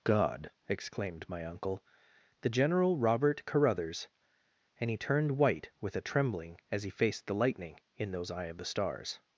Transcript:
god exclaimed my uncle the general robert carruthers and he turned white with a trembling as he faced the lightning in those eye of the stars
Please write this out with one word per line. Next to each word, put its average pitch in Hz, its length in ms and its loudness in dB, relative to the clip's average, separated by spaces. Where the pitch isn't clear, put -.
god 90 480 2
exclaimed 95 600 -6
my 85 160 -6
uncle 90 380 -6
the 127 80 0
general 170 480 2
robert 123 480 2
carruthers 90 640 2
and 117 100 0
he 113 80 -2
turned 143 400 0
white 120 320 2
with 101 160 -6
a 92 60 0
trembling 92 580 -2
as 104 120 -2
he 101 60 -6
faced - 380 0
the 101 80 -2
lightning 101 440 -2
in 104 140 -4
those 87 200 -4
eye 90 140 -4
of 85 140 -10
the - 80 -10
stars - 540 -4